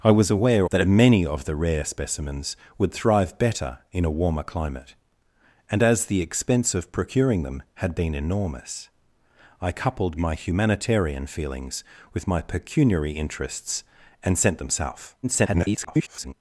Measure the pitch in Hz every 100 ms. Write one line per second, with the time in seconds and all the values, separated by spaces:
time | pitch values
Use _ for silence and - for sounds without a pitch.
0 | 113 107 104 104 123 113 90 92 87 101
1 | 127 110 82 73 76 76 82 78 73 -
2 | 71 - 71 69 71 - - - 92 -
3 | 117 104 90 - 120 - 67 62 _ 92
4 | 82 76 87 78 73 85 78 65 - _
5 | _ _ _ _ _ _ _ 104 117 117
6 | - 98 82 - - 123 120 - - -
7 | - 127 135 101 67 69 - - 90 82
8 | 82 73 76 101 95 64 - - - _
9 | _ _ _ _ - _ 90 - 131 -
10 | 92 78 85 78 - 87 107 101 - 110
11 | 80 69 71 - 73 65 65 - - -
12 | - - - 87 - 87 - - 135 87
13 | 76 76 76 - 67 - - - - _
14 | - _ 101 90 107 82 69 - 71 -
15 | - _ 127 - 214 196 - - - -
16 | - - - -